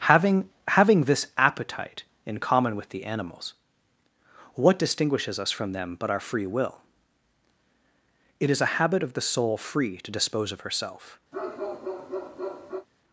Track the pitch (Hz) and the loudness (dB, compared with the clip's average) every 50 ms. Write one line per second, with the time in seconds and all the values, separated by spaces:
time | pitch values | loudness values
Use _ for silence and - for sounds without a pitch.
0 | - - 151 165 180 202 190 190 185 - _ _ _ - - 175 196 202 220 175 | 8 8 8 8 8 4 2 2 0 -2 _ _ _ 2 4 6 8 8 6 6
1 | 135 127 143 - - - _ - 131 143 - - 120 - - - 95 - - - | 6 4 2 0 0 -6 _ 4 4 4 4 0 -10 -8 -8 -10 -10 -12 -12 -18
2 | - _ _ _ _ - 107 107 - - 131 127 127 117 107 101 - _ - 95 | -20 _ _ _ _ -10 -8 -6 0 2 4 4 4 2 -2 -6 -8 _ -12 -10
3 | 101 107 110 110 95 85 - - - - - _ _ _ _ _ _ _ _ _ | -8 -6 -6 -6 -6 -8 -12 -14 -14 -16 -16 _ _ _ _ _ _ _ _ _
4 | _ _ _ _ _ _ - - - - _ - 123 175 190 185 165 - - - | _ _ _ _ _ _ -20 -20 -20 -14 _ 4 6 6 6 6 0 -2 0 0
5 | 156 147 135 117 - - 98 107 98 - - - 113 98 95 95 90 87 85 82 | 0 0 2 0 -2 -4 -6 -4 -4 -4 -4 -4 -6 -4 -4 -6 -6 -6 -6 -6
6 | 110 107 101 98 - - - 113 98 92 101 127 127 - - - _ _ _ _ | -2 -2 -2 -2 -4 -4 -4 -4 -4 -2 -2 -4 -4 -4 -6 -14 _ _ _ _
7 | _ _ _ _ _ _ _ _ _ _ _ _ _ _ _ _ _ _ _ _ | _ _ _ _ _ _ _ _ _ _ _ _ _ _ _ _ _ _ _ _
8 | _ _ _ _ _ _ _ _ - 139 139 131 139 113 - - 160 165 156 143 | _ _ _ _ _ _ _ _ 0 0 2 2 0 0 2 0 0 2 2 0
9 | - 131 123 123 - - - 131 120 113 107 104 - - - 151 135 104 90 92 | -2 -2 -6 -6 -4 -2 -2 0 0 0 -2 -4 -6 -4 -2 -2 -2 -2 -4 -8
10 | - - 104 104 - - - 110 107 95 98 - - 95 - - - 95 92 - | -12 -10 -4 -4 -4 -2 -2 -4 -4 -4 -6 -10 -8 -8 -6 -6 -6 -8 -12 -16
11 | - - - _ _ _ - 392 - - - - 202 208 202 - - - - - | -20 -20 -20 _ _ _ -10 -10 -10 -10 -8 -8 -8 -8 -8 -8 -10 -10 -10 -10
12 | - 175 180 185 - - - - 185 - - - - - - - - _ _ _ | -10 -10 -10 -10 -10 -10 -12 -10 -10 -10 -10 -12 -14 -12 -12 -12 -12 _ _ _
13 | _ _ | _ _